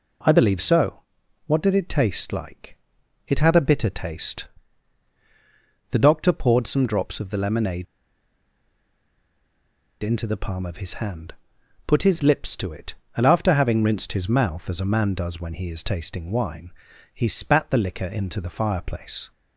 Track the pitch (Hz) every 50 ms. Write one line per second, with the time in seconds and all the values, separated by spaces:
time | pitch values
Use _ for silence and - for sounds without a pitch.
0 | _ _ _ _ - 156 156 165 127 104 98 87 - - 165 165 120 92 - -
1 | _ _ _ _ _ _ _ _ _ - 147 160 - 196 185 196 185 - - 147
2 | 127 101 92 - - - 104 90 78 - - _ - - - _ _ _ _ _
3 | _ _ _ _ _ - 143 - 151 165 165 170 139 127 147 - - 98 - -
4 | - 85 80 - - - - - - - _ - _ _ _ _ _ _ _ _
5 | _ _ _ _ _ _ _ _ _ _ _ _ _ _ _ _ _ _ - 117
6 | 113 147 160 - - 180 170 - - 127 117 123 120 - - 139 131 113 110 101
7 | - - - - 104 95 101 98 101 101 107 117 113 95 87 90 90 _ _ _
8 | _ _ _ _ _ _ _ _ _ _ _ _ _ _ _ _ _ _ _ _
9 | _ _ _ _ _ _ _ _ _ _ _ _ _ _ _ _ _ _ _ _
10 | 104 107 120 113 - 104 110 107 - - 95 92 92 87 82 - 98 - - -
11 | 117 104 87 80 80 78 - - _ _ _ _ _ _ _ - _ - 147 147
12 | - 196 175 - 139 143 139 - - - - - - 87 - - - - - -
13 | _ _ - - 117 135 165 165 - 190 156 143 139 120 113 110 110 107 110 95
14 | - - - 101 90 95 117 135 123 92 78 85 - - 90 - 98 98 104 110
15 | 107 101 95 87 87 87 85 85 87 85 82 82 92 87 82 82 - - 107 85
16 | 82 - - 90 80 87 104 123 113 85 - 82 85 82 - - - - - -
17 | - _ _ - 123 107 - - - - 147 156 - _ 135 123 101 92 - -
18 | 95 87 101 104 101 90 - 107 87 87 - - 110 107 98 87 - - - -
19 | - - - - - - _ _ _ _ _